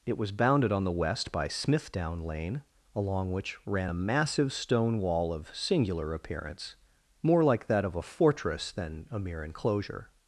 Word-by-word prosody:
It 120 -3 -1
was 105 -3 -2
bounded 120 +2 +4
on 100 -1 +2
the 90 - 0
west 85 -2 -1
by - - -1
Smithdown 95 - -1
lane, 80 - -5 0.3
along 95 -2 -1
which 95 +1 -4
ran 95 -3 -1
a 85 - -4
massive 140 - +2
stone 115 -3 +2
wall 85 -3 0
of 80 -1 -9
singular 95 - 0
appearance, 80 - -8 0.5
more 165 +2 +6
like 140 -7 +4
that 105 -3 +3
of 90 -4 -3
a 85 - -3
fortress - - +2
than 80 0 -8
a 110 - -5
mere 85 -5 -6
enclosure. 95 +6 -3
95 Hz, 170 wpm, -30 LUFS, 85-120 Hz, 0.5 s, more